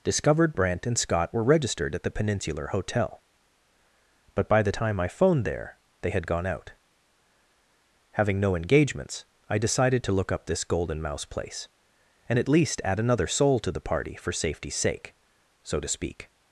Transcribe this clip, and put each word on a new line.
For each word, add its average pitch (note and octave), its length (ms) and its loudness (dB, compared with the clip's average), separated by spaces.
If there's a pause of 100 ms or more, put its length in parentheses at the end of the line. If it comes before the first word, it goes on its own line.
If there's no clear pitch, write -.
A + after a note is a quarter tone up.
Discovered D#3 520 2
Brant F2+ 320 0
and A#2+ 100 0
Scott E2+ 340 0
were A#2 120 0
registered A2+ 500 2
at F2 80 -6
the - 80 -4
Peninsular F#2 580 -2
Hotel. - 540 -4 (1120)
But - 160 -2
by G#2+ 140 4
the G2+ 80 0
time G#2 320 -2
I F2+ 80 0
phoned E3+ 360 2
there, A#1 340 -6 (240)
they - 80 0
had F#2 160 -2
gone F2 200 -2
out. E2 260 -6 (1400)
Having G2+ 260 2
no G2 160 2
engagements, F2 680 0 (240)
I G#2+ 100 0
decided B2+ 460 2
to G2+ 80 0
look F#2+ 180 0
up - 160 -4
this - 160 -4
Golden D#2+ 400 -2
Mouse D2 220 -8
place - 420 -10 (640)
and A#2+ 100 2
at A#2+ 120 0
least D#3 340 4
add F#2+ 160 0
another A2+ 260 2
soul C#3 320 2
to F#2 140 -2
the - 80 -6
party - 360 -4
for - 180 -6
safety's - 420 -4
sake, - 400 -4 (480)
so - 160 -2
to C#2+ 80 -6
speak. - 420 -8 (220)